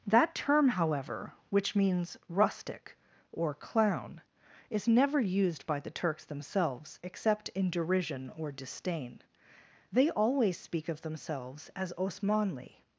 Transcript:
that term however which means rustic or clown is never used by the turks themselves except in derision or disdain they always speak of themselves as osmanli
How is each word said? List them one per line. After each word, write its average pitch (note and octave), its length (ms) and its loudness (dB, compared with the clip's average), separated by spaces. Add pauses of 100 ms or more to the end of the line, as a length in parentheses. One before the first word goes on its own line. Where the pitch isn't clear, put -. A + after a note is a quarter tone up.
that A#3 300 4
term D4 340 4
however D3 640 -2 (160)
which G3+ 260 0
means F#3 420 2 (100)
rustic - 680 -2 (340)
or D#3+ 220 -2
clown D#3 680 0 (480)
is G#3+ 180 0
never C#4 320 6
used F#3+ 460 0
by D3 140 0
the C#3+ 100 -8
turks - 360 -2
themselves C#3+ 760 -4
except G#3 480 -2
in F#3+ 200 0
derision D#3+ 680 -2
or D#3 140 -4
disdain C#3 720 -6 (720)
they C4+ 160 4
always A3+ 500 2
speak - 300 -4
of D#3 100 -4
themselves D3 760 -8
as F3+ 200 -6
osmanli G3 840 -2 (180)